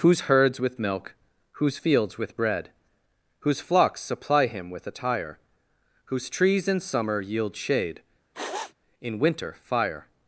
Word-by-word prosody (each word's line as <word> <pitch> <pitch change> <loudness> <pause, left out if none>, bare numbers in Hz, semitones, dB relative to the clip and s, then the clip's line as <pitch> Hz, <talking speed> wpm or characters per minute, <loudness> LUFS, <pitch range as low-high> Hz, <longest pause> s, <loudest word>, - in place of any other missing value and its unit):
Whose 170 0 +7
herds 135 -1 +5
with 125 0 -2
milk, 95 -4 -3 0.5
whose 145 -2 +1
fields 140 - +2
with - - -6
bread, - - -1 0.7
Whose 145 -2 +1
flocks 180 +1 +4
supply 145 -2 +2
him 95 -7 -9
with 90 - -9
attire; - - -3 0.7
Whose 130 -1 -4
trees 190 0 +3
in 190 -1 +2
summer 110 -8 -1
yield 105 0 -3
shade, - - -1 1.0
In 115 -3 -6
winter, 160 +2 +1
fire. - - -1
130 Hz, 135 wpm, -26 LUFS, 110-155 Hz, 1.0 s, Whose